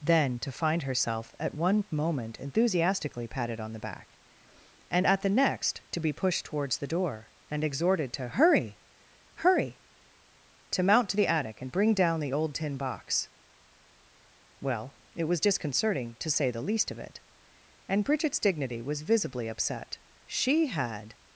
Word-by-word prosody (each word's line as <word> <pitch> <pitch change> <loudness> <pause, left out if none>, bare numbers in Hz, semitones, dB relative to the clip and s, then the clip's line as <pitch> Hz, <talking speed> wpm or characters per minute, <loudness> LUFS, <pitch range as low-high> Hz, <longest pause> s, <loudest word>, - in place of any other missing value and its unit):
Then 145 -6 +3
to 135 - -5
find 160 +3 0
herself 120 -4 -1
at - - -2
one 190 +6 +2
moment 150 -8 -2
enthusiastically 170 - +1
patted 120 -2 -4
on 110 0 -7
the 110 - -8
back, - - -10 0.7
and 180 +2 +2
at 195 0 +4
the 195 - +1
next 260 +7 +2
to - - -2
be 160 -2 0
pushed 185 +3 0
towards 145 -4 -2
the 140 - -5
door, 155 -11 -3 0.2
and 150 0 -2
exhorted 155 -1 +1
to 130 -3 -4
hurry! 325 - +4 0.6
hurry! 365 +1 +3 0.9
to 185 - +1
mount 205 +3 +5
to 200 - -1
the 205 - +4
attic, 135 -10 -1
and 130 - -6
bring 205 +9 +3
down 170 -5 +2
the 145 -3 -3
old 150 0 -1
tin 150 -3 -3
box 135 -1 -2 1.3
well, 130 -1 -4 0.2
it 170 - -2
was 170 0 0
disconcerting, 150 - +1
to 160 - -4
say 145 -4 +3
the 115 -1 -6
least 215 - 0
of - - -9
it, - - -12 0.7
and 200 +2 +2
Bridget's 300 +3 +1
dignity 145 - 0
was 145 +5 -4
visibly 155 - 0
upset. 110 - -3 0.3
She 310 +5 +2
had 115 - -5
155 Hz, 160 wpm, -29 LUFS, 130-190 Hz, 1.3 s, mount